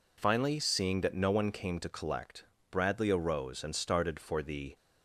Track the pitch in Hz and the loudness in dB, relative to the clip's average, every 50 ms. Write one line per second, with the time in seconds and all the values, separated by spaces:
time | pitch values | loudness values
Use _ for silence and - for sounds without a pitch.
0 | _ _ _ - - 104 110 120 131 143 151 151 - - - - 95 92 95 95 | _ _ _ 0 2 4 4 4 2 0 0 0 0 0 0 2 2 2 2 2
1 | 87 87 - 92 95 95 101 107 104 104 101 - - 95 87 82 - 85 - - | 0 0 0 2 2 4 4 4 2 0 -2 -4 -6 -4 -4 -4 -6 -8 -8 -6
2 | 85 78 71 62 64 - - - - _ _ _ _ _ - - 90 98 101 110 | -4 -4 -4 -4 -6 -10 -18 -20 -20 _ _ _ _ _ -2 0 2 2 2 2
3 | 110 104 95 87 80 82 78 71 67 65 64 - - 76 78 - - - 92 85 | 4 4 4 4 4 0 0 0 -2 -6 -8 -8 -8 -6 -6 -6 -2 2 2 2
4 | 85 82 78 - - - 82 78 73 73 76 71 69 67 - _ _ _ _ _ | 2 0 -2 -6 -6 -4 -4 -4 -2 -4 -6 -6 -6 -10 -12 _ _ _ _ _